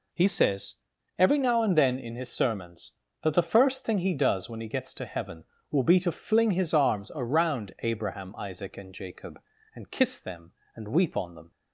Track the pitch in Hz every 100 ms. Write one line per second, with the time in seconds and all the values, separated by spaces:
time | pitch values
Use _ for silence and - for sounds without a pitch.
0 | _ - 196 - 123 98 - - _ _
1 | _ - 185 294 262 233 220 156 135 127
2 | 120 120 127 - 131 104 87 85 - _
3 | _ _ 160 156 - 226 269 - - 208
4 | 180 143 131 98 95 113 113 131 - -
5 | 120 127 104 82 - _ _ 147 127 185
6 | 180 - - 220 226 180 170 156 135 104
7 | - 151 120 151 170 131 101 - 117 110
8 | 104 101 95 104 104 92 98 - 92 90
9 | 92 - 92 78 _ _ _ 123 101 -
10 | 254 - - 85 85 _ _ - 104 131
11 | - 104 87 82 82 _ _